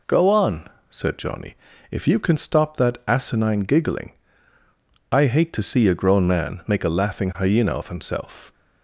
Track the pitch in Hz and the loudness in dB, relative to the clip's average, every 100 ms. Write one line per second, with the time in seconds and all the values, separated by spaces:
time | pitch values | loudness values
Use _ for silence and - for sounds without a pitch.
0 | - 139 185 214 156 82 - _ _ - | 0 2 4 4 2 -2 -10 _ _ -6
1 | - - - - - - _ - _ 92 | -4 -4 -8 -8 -12 -18 _ -20 _ -4
2 | - 214 - 156 - 156 151 - 123 120 | 0 0 2 0 2 0 0 0 -2 0
3 | - 123 - 113 110 104 101 151 151 - | -4 -2 0 0 0 -2 2 0 0 -6
4 | - _ _ _ _ _ _ _ _ _ | -10 _ _ _ _ _ _ _ _ _
5 | _ 135 143 131 165 - - 131 104 87 | _ 2 2 2 0 -2 0 4 4 4
6 | 95 101 90 90 78 92 - 104 90 90 | 2 4 4 0 -2 -8 -4 -2 0 0
7 | 101 - 95 - 95 107 104 67 - 87 | -2 -2 -6 -2 2 2 2 -2 -8 -10
8 | - - - - - _ _ _ | -6 -6 -8 -18 -20 _ _ _